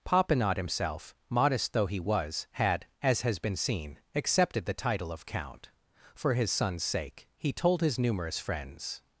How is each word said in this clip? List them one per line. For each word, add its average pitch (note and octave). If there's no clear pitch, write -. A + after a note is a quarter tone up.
Popinot C3
himself, E2+
modest B2+
though G#2+
he F#2+
was, E2+
had, F#2+
as C3
has A2
been G2+
seen, D#2
accepted D3
the G2
title F#2
of D#2+
count, D2
"for C#3
his A#2
son's F#2
sake," -
he C#3+
told F3
his C#3
numerous G2
friends. D2